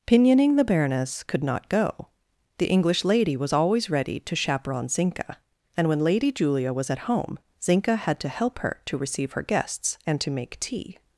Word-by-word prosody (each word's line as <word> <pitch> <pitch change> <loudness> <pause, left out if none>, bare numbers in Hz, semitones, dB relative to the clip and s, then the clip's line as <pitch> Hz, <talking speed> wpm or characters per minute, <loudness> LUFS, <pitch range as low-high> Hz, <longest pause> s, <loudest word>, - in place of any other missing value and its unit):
Pinioning 260 +4 +7
the 285 -1 +5
baroness 135 - 0
could - - -3
not - - -3
go - - -1 0.5
the - - 0
English 175 -1 +3
lady 195 -5 +3
was 140 +1 -3
always 190 +9 +2
ready 140 -4 -2
to 170 - -7
chaperon 135 -4 -2
Zinka, 175 +7 -2 0.4
and 170 -2 +2
when 155 -1 +1
Lady 215 - +3
Julia 140 - 0
was 135 +1 -3
'at 135 - -5
home' 190 -9 -2 0.2
Zinka 195 +6 +2
had 155 -8 -2
to 145 - -5
help 235 - -3
her - - -4
to 145 - -4
receive 135 -1 -4
her - - -3
guests - - -1
and 155 -2 -1
to 150 - -2
make 125 -3 -7
tea. - - -7
160 Hz, 190 wpm, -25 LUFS, 140-215 Hz, 0.5 s, Pinioning